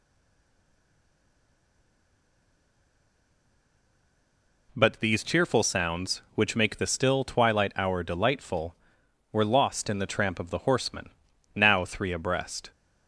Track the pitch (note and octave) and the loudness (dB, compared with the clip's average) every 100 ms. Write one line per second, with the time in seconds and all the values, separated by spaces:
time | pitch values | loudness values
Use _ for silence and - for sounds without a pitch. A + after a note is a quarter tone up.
0 | _ _ _ _ _ _ _ _ _ _ | _ _ _ _ _ _ _ _ _ _
1 | _ _ _ _ _ _ _ _ _ _ | _ _ _ _ _ _ _ _ _ _
2 | _ _ _ _ _ _ _ _ _ _ | _ _ _ _ _ _ _ _ _ _
3 | _ _ _ _ _ _ _ _ _ _ | _ _ _ _ _ _ _ _ _ _
4 | _ _ _ _ _ _ _ A#2+ A2+ - | _ _ _ _ _ _ _ 2 2 4
5 | A2 G#2+ - E3 F3 A#2 - F#2+ E2+ E2+ | 0 0 0 0 2 2 2 0 -2 -2
6 | F#2 - _ - G#2+ A2+ G#2+ - F#2+ - | -4 -8 _ -2 0 2 0 0 -4 0
7 | C3 C3+ - - A#2 G#2 G2+ - F#2+ F2+ | 0 0 -2 2 4 4 0 0 -2 -2
8 | E2+ F2 A2+ C#3+ - F2 E2 - _ _ | -4 0 0 -2 -6 -6 -6 -12 _ _
9 | _ _ _ A2 G#2+ B2+ A#2 - - G2+ | _ _ _ 0 2 2 2 -2 -4 -4
10 | G2 - G2+ E2+ F2 - - B2+ - - | -4 -2 -2 -2 -6 -4 0 0 -2 -10
11 | - _ _ _ _ G#2 G#2 F#2+ F2 - | -16 _ _ _ _ 4 4 4 0 -4
12 | F#2+ F2 F2 F2 - - - _ _ _ | -4 -2 -2 -4 -4 -14 -14 _ _ _